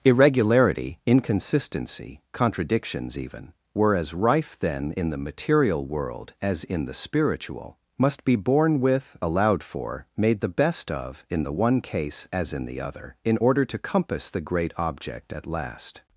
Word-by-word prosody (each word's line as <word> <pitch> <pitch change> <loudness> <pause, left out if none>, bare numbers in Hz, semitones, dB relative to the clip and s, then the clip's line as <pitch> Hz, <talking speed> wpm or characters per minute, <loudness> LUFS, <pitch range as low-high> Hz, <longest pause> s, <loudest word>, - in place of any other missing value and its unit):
Irregularity, 125 - +6
inconsistency, 115 - 0
contradictions 60 +2 -1
even, 65 -2 -10 0.2
were 105 -1 +4
as 80 -2 -4
rife 120 - +2
then 70 +3 -2
in 90 -3 -2
the 70 -3 -5
material 130 - +2
world 75 +1 -7
as 95 -5 -1
in 85 -6 -3
the 65 - -8
spiritual; - - -2 0.2
must 140 +2 +2
be 130 -2 +5
borne 145 - +3
with, 130 +1 +1
allowed 95 +2 +2
for, - - -8
made 110 0 +2
the 110 - 0
best 145 - 0
of, 65 -3 -8
in 80 -3 -1
the 70 - -6
one 120 - +3
case 75 -8 -5
as - - -3
in 65 -3 -5
the 65 +1 -9
other, 70 +1 -10
in 110 0 +3
order 130 +5 +4
to - - -6
compass 195 -4 -2
the 100 - -4
great 85 +1 -2
object 80 -5 -6
at - - -9
last. - - -8
100 Hz, 160 wpm, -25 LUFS, -, 0.2 s, Irregularity